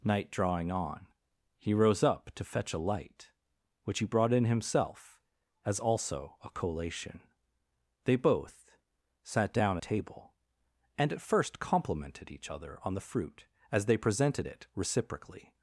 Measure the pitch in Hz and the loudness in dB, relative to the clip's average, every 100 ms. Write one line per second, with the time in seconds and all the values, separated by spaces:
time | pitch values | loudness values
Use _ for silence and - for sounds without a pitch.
0 | 107 104 - - 92 87 85 92 80 71 | 2 0 0 0 0 2 -2 -2 -4 -8
1 | - _ _ _ _ _ - 104 110 101 | -14 _ _ _ _ _ 0 6 6 6
2 | 147 101 - - 101 110 - 87 85 104 | 2 2 -6 -12 -4 -4 -4 -4 -2 -4
3 | 87 _ - _ _ _ _ _ - - | -6 _ -20 _ _ _ _ _ -6 -4
4 | 104 113 117 123 117 117 - 151 - - | 0 2 4 4 4 2 2 0 0 -6
5 | - - _ _ _ _ - 101 117 113 | -20 -20 _ _ _ _ -4 0 0 0
6 | - 69 67 - - - 90 80 85 - | -2 -6 -8 -14 -14 -4 -4 -2 -6 -8
7 | - - _ _ _ _ _ _ _ _ | -12 -14 _ _ _ _ _ _ _ _
8 | - 127 156 95 - - - _ _ _ | 2 4 4 2 0 -16 -20 _ _ _
9 | _ _ - 117 101 113 104 90 - 107 | _ _ -2 0 2 4 2 2 -2 -4
10 | 92 - - _ _ _ _ _ _ - | -4 -16 -20 _ _ _ _ _ _ -2
11 | 147 - - 214 - - - 180 - 80 | -2 -2 0 2 2 -4 0 0 0 -6
12 | 71 - - 71 - 76 73 - - 95 | -6 -14 -16 -14 -10 -10 -10 -8 -4 -4
13 | - 117 76 - - _ _ 107 104 110 | -4 -4 -4 -10 -20 _ _ 0 2 2
14 | 117 101 143 - 85 - - - 92 85 | 2 2 0 0 -6 -10 -12 -6 -2 -2
15 | - - - - - _ | -2 -10 -12 -20 -20 _